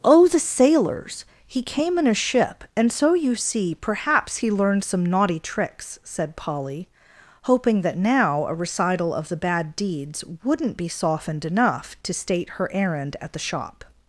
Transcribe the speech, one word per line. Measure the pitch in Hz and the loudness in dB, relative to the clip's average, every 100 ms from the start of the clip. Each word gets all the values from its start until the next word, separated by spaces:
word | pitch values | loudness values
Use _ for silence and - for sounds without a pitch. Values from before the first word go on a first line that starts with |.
"Oh, | 233 320 359 | 8 8 8
the | 320 | 4
sailors; | - - 262 320 180 - - - - _ _ | 0 4 6 6 2 -4 -10 -16 -18 _ _
he | 262 | -6
came | 240 - 330 349 | -4 -2 0 2
in | 277 | 2
a | |
ship, | 208 - 247 190 - - | 2 0 2 0 -4 -6
and | - 233 | 0 0
so | - 294 | 4 2
you | 349 277 | 4 2
see, | 233 - 226 180 | -2 -2 -2 -2
perhaps | 156 - 208 - 302 - - | -2 -4 -4 2 0 0 -4
he | 226 | -2
learned | 202 202 196 | 2 2 2
some | - 185 | 0 0
naughty | 175 185 202 160 | 2 2 2 -2
tricks," | - - 190 - - - | -6 -4 -4 -6 -18 -18
said | - - 151 | -12 -6 -6
Polly, | - - 147 139 143 185 _ _ - - _ | -6 -6 -6 -6 -10 -12 _ _ -20 -20 _
hoping | - 254 254 214 | 2 2 4 2
that | 175 170 | 0 0
now | 208 262 185 147 147 | 2 4 2 0 -2
a | |
recital | 165 170 - 180 180 170 | -4 -6 -2 0 0 -2
of | - 156 | -2 -6
the | 165 | -4
bad | 180 175 160 - | -2 -2 -4 -6
deeds | 202 156 143 147 - 170 | -6 -6 -8 -12 -12 -6
wouldn't | 247 311 277 - | -2 -2 -2 -4
be | 170 | -8
softened | - 165 156 - 156 | -2 -2 -2 -4 -6
enough | 160 190 240 123 - - | -2 2 2 0 -10 -12
to | - | -8
state | 175 - 180 - | -8 -2 -4 -4
her | - 185 | -6 -4
errand | 190 190 151 139 - | -2 -2 -2 -6 -8
at | - | -12
the | - | -10
shop. | - 151 82 - - _ | -6 -6 -8 -16 -20 _